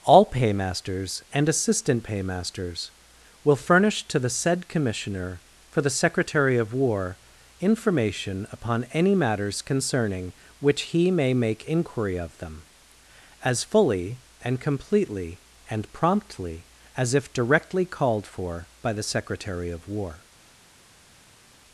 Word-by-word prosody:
All 185 +3 +11
paymasters 95 - -2
and 145 +2 +2
assistant 160 - +3
paymasters 95 -4 -6 0.5
will 145 0 +6
furnish 180 - +4
to - - 0
the 125 -4 0
said 170 +8 +1
commissioner 100 - -4 0.3
for 160 - 0
the 140 - +2
Secretary 145 -3 +3
of 115 -1 -1
War 100 - -1 0.4
information 160 - 0
upon 115 +2 -3
any 175 +6 +4
matters 105 - 0
concerning 120 -10 -1 0.3
which 145 +1 +3
he 170 +2 +4
may 140 -8 +3
make 115 -3 0
inquiry 120 - -2
of 85 -2 -9
them 80 -2 -13 0.8
as 125 -2 +1
fully 125 - +2 0.2
and 125 +2 -3
completely 135 - -1 0.3
and 105 -1 -6
promptly 95 - -2 0.3
as 130 0 0
if 145 - +1
directly 155 +8 +2
called 110 - -1
for 85 -2 -9
by 115 -3 -1
the 105 0 -5
Secretary 100 -5 -4
of 85 +2 -11
War. 100 -6 -8
120 Hz, 120 wpm, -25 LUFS, 95-150 Hz, 0.8 s, All